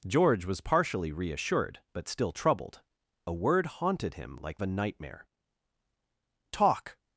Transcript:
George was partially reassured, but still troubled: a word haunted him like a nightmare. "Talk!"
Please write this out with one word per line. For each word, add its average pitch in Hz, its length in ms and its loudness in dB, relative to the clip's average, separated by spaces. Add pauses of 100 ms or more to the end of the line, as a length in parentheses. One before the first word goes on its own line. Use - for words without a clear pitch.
George 120 380 4
was 92 160 -2
partially 104 500 0
reassured, 85 680 -2 (140)
but - 140 -8
still 98 240 -2
troubled: - 500 0 (460)
a 85 60 -2
word 143 340 2
haunted 170 480 -2
him 65 260 -10
like 80 200 -8
a 95 60 0
nightmare. 95 600 -4 (1200)
"Talk!" - 460 2 (200)